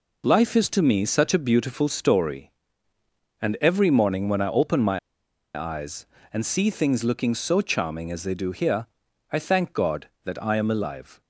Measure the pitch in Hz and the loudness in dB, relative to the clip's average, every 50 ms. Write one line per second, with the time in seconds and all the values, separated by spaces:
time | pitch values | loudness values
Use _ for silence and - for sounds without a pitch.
0 | _ _ _ _ - 123 156 208 233 - - 226 202 - - 202 165 135 107 98 | _ _ _ _ 2 2 4 4 4 4 2 0 0 2 0 2 4 4 4 2
1 | 101 - - - 151 - - 175 143 123 117 120 - 131 - - 147 147 - - | 0 0 2 2 2 2 2 0 2 2 2 2 2 0 -2 -2 -2 -2 -2 0
2 | - 143 113 95 85 78 69 67 67 _ _ _ _ _ _ _ _ _ _ _ | 2 2 4 4 2 -2 -4 -8 -12 _ _ _ _ _ _ _ _ _ _ _
3 | _ _ _ _ _ _ _ _ - 107 104 - 147 160 180 202 202 175 143 120 | _ _ _ _ _ _ _ _ -4 -4 -2 2 2 2 4 4 2 4 6 4
4 | 104 98 95 95 101 101 104 98 98 95 - 120 151 - 175 147 113 101 95 92 | 4 4 0 -2 -2 -2 0 0 -2 0 0 0 0 2 0 0 0 0 0 -4
5 | _ _ _ _ _ _ _ _ _ _ - 76 80 82 80 76 73 73 - - | _ _ _ _ _ _ _ _ _ _ -10 -8 -8 -6 -6 -8 -8 -10 -12 -16
6 | - _ _ - - _ - 110 110 - - 190 196 220 202 - 156 143 131 113 | -18 _ _ -20 -20 _ -6 -4 -4 -2 -2 0 0 0 0 0 0 0 0 0
7 | 117 117 120 - 127 120 117 - - - 170 196 202 - - - 87 80 78 80 | 0 -2 -2 0 -2 -2 -2 -2 -2 0 0 0 0 0 -2 -2 -2 -4 -6 -8
8 | 82 82 87 85 87 95 92 90 98 90 92 - 170 160 107 104 117 _ _ _ | -6 -6 -8 -6 -4 -6 -4 -2 -4 -6 -4 -2 -2 0 0 -2 -4 _ _ _
9 | _ _ _ _ _ _ - 156 - - 196 185 180 - _ - 95 82 76 73 | _ _ _ _ _ _ -6 -6 -2 0 0 0 0 -4 _ -2 -2 -2 -2 -4
10 | - _ _ _ _ 92 90 - - 110 107 110 107 110 110 107 98 76 69 67 | -8 _ _ _ _ -8 -8 -6 -2 -2 0 0 0 0 -2 -2 -4 -6 -8 -12
11 | 69 - - _ _ | -16 -18 -20 _ _